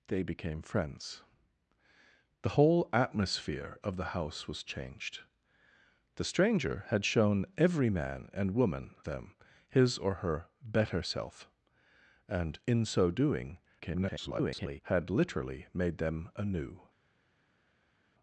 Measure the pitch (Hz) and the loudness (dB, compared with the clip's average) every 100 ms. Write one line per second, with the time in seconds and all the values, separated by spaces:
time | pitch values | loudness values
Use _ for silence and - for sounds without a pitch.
0 | - 95 87 85 85 78 - 113 78 - | -2 -2 -2 -4 -6 -6 -2 -2 -2 -6
1 | - - - _ _ _ _ _ _ _ | -14 -14 -20 _ _ _ _ _ _ _
2 | - _ _ _ - - 151 170 - 117 | -20 _ _ _ 0 6 6 6 4 2
3 | 127 110 95 - - 69 78 - 107 90 | 2 0 0 -2 -4 -6 -8 -6 -6 -4
4 | 85 92 78 - - 78 - - 65 - | -4 -4 -4 -6 -8 -10 -8 -10 -10 -10
5 | - - - _ _ _ _ _ _ _ | -12 -12 -20 _ _ _ _ _ _ _
6 | _ - - - 202 208 78 64 - 107 | _ -8 -2 2 4 4 0 -4 0 0
7 | - 120 107 101 - - 180 170 120 92 | 2 4 6 4 0 2 4 4 2 2
8 | 67 67 - - 98 107 117 67 - - | -2 -6 -8 -2 0 2 2 0 -8 -12
9 | - 67 57 _ - _ _ 135 123 123 | -8 -8 -8 _ -20 _ _ 4 4 2
10 | 95 95 90 78 - _ 117 107 104 90 | -2 0 -2 -2 -6 _ -2 0 2 -2
11 | - - 55 - - _ _ _ _ _ | -4 -6 -8 -12 -20 _ _ _ _ _
12 | _ _ - 92 82 76 - 120 110 - | _ _ -4 -2 -2 -4 0 0 2 4
13 | 90 92 147 78 64 90 _ _ - 82 | 4 4 0 0 -4 -12 _ _ -4 -2
14 | 95 - - - 107 64 73 71 - 90 | -2 -4 -6 -2 -2 -2 -6 -8 0 0
15 | 82 104 180 78 65 67 - 87 90 80 | 2 0 0 -2 -4 -8 -8 -2 -2 0
16 | 82 80 85 - 104 90 64 90 - _ | -2 -2 -8 -6 -2 -2 -4 -10 -20 _
17 | _ _ _ _ _ _ _ _ _ _ | _ _ _ _ _ _ _ _ _ _
18 | _ _ | _ _